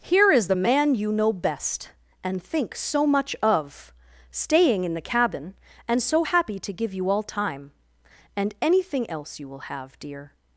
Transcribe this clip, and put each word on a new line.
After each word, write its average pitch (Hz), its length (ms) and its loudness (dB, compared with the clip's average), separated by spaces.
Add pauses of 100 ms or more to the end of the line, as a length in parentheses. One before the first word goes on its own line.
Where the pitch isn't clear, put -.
Here 392 300 4
is 226 160 4
the 190 100 2
man 262 400 2
you 214 160 -2
know 214 220 2
best, - 580 -4 (320)
and 185 180 -4
think - 340 -4
so - 300 -2
much 277 380 0
of, 165 500 0 (380)
staying 294 540 2
in 170 80 -2
the 165 80 -4
cabin, 185 540 -2 (320)
and 240 140 2
so 320 220 2
happy 320 380 0
to - 120 -8
give 190 220 -4
you 185 160 -2
all 202 140 2
time, 147 480 -6 (640)
and 202 260 0
anything 320 480 2
else 156 300 -10
you 143 100 -10
will 135 180 -12
have, 131 320 -10
dear. 143 340 -12 (240)